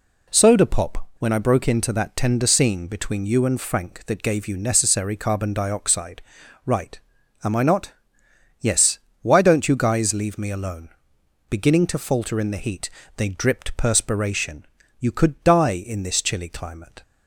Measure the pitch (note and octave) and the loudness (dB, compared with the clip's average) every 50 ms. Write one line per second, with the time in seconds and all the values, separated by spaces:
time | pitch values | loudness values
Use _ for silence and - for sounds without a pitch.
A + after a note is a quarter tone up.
0 | _ _ _ _ _ _ - - A3 A3 A#3+ G3+ E3+ - - - - - - - | _ _ _ _ _ _ 4 6 8 8 8 8 4 4 4 0 0 0 -2 -4
1 | - - - _ A#2 A2+ A2 A2 G#2 B2 B2+ C3 - C#3 A#2 A#2 - - G#2 A2 | -4 -4 -6 _ -2 0 0 0 2 4 2 4 4 2 0 0 0 -2 -2 -2
2 | G2+ - _ - C3 B2 B2 A#2 B2 A2+ - - C#3 A#2 G2 F2+ F2 F2 G#2+ - | -4 -2 _ 0 2 2 2 2 2 2 2 4 2 2 2 -2 -6 -10 -8 -8
3 | - - G#2+ G2+ G2 G2+ A#2 B2+ B2+ C3 C3 A#2+ - - - G#2 F2 F2 - - | -6 -6 -4 -4 -2 0 0 2 2 2 -2 -4 -4 -4 -4 -4 -4 -6 -14 -18
4 | - - A2 - - A2+ G#2+ G#2+ G#2 - G2 F2+ G2 A#2+ B2 - - - - G#2+ | -8 -8 -8 -4 -2 -4 -4 -4 -4 -6 -6 -4 -4 0 0 2 2 2 0 0
5 | F#2+ G2+ G#2+ G2+ - A2+ G#2+ G2+ G#2+ G#2 G2+ G#2 G2+ G2 G#2 G2+ _ - - - | -2 -4 -6 -4 -2 -2 0 0 -2 -2 -2 -2 -2 -4 -4 -4 _ -2 -2 -2
6 | E2+ F2 F2 - - _ - - - - - _ _ B2 B2 G2 E2+ - - - | -2 -12 -16 -20 -20 _ -20 -20 -20 -20 -20 _ _ -2 -2 -2 -4 -10 -18 -20
7 | _ _ _ _ _ _ _ _ - G#2+ G#2+ A#2 B2+ D3+ F#3 F#3+ - - _ _ | _ _ _ _ _ _ _ _ -4 -2 0 2 2 2 2 0 -2 -12 _ _
8 | _ _ _ _ _ _ _ _ _ _ _ _ - A2+ G#2 - - - - - | _ _ _ _ _ _ _ _ _ _ _ _ -2 -2 2 2 2 0 0 -4
9 | _ _ _ _ - A2 C#3+ F3+ F#3+ F#3+ E3 C#3 - - C#3 B2 B2+ A2+ A2+ A2+ | _ _ _ _ 2 4 4 6 6 6 4 4 4 0 0 2 2 0 0 0
10 | A2+ G2+ - G#2 G#2 G#2 G2 - G#2 G2+ G2 G2 G2 F#2+ F2 E2 E2 - _ _ | -2 -2 -2 -4 -4 -6 -6 -6 -6 -6 -6 -6 -6 -6 -8 -10 -14 -20 _ _
11 | _ _ _ _ _ _ _ _ _ _ A#2+ G#2 - C#3+ D3+ E3+ F3 - - D3+ | _ _ _ _ _ _ _ _ _ _ -6 0 2 4 4 4 2 2 -2 -8
12 | - - C3+ A#2+ A2 - A#2 A2 G#2+ G#2 G#2 F#2 - A#2+ F#2+ - - - - - | -4 -2 -2 -2 -2 -2 -4 -2 -2 -4 -4 -6 -6 -8 -8 -8 -12 -14 -14 -18
13 | - - _ - A2 G2 F#2 - - B2+ C3+ - - - - - - A#2+ A2 - | -20 -20 _ -4 -4 -4 -4 -2 -2 -2 -2 -2 -6 -8 -4 0 0 2 2 0
14 | - - A2 G2+ G#2 G2+ G2+ - - - D2+ D2 - _ _ _ _ _ _ _ | 0 0 -4 -2 -2 -4 -4 -6 -8 -8 -10 -16 -20 _ _ _ _ _ _ _
15 | A#2+ A#2+ - - D#3+ D#3+ C#3 _ _ E3+ E3+ E3+ D#3+ B2 F#2+ F2+ F#2 A#2 A2+ G2+ | -4 -4 2 2 0 0 0 _ _ 4 4 4 4 0 -2 -4 -6 -8 -8 -6
16 | F#2 F#2 - - - - - F2+ E2+ E2 - - - E2 D#2+ E2 D#2+ - _ - | -6 -4 -4 -4 -2 -4 -6 -6 -8 -10 -12 -12 -12 -12 -14 -16 -18 -20 _ -20
17 | - _ _ _ _ | -20 _ _ _ _